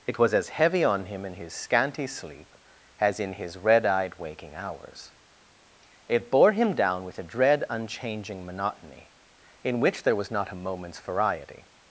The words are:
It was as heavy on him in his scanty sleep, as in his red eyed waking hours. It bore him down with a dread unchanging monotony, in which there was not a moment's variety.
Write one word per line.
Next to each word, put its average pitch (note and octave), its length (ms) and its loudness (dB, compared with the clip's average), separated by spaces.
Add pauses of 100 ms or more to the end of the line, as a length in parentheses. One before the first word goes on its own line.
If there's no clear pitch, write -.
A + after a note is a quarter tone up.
It A#2+ 120 -6
was A2+ 140 6
as G2 160 2
heavy E3 340 2
on G2 220 2
him G2 200 -8
in F#2 80 -8
his F2 200 -12
scanty C3+ 540 0
sleep, D2 480 -14 (440)
as G#2 200 2
in G2 140 -4
his F#2 240 -10
red A2 280 6
eyed F#2+ 300 0
waking D#2+ 400 -12
hours. - 560 -12 (960)
It A#2 240 0
bore E3 200 8
him G#3 220 2
down F#2 300 2
with F#2 160 -10
a G2 40 -8
dread C3 460 2
unchanging G#2+ 760 -6
monotony, F2+ 680 -8 (520)
in B2 160 -2
which D3 240 0
there A#2 120 4
was G2+ 160 -4
not G2+ 200 -2
a F#2+ 40 -10
moment's F2+ 440 -8
variety. F#2 680 -4 (240)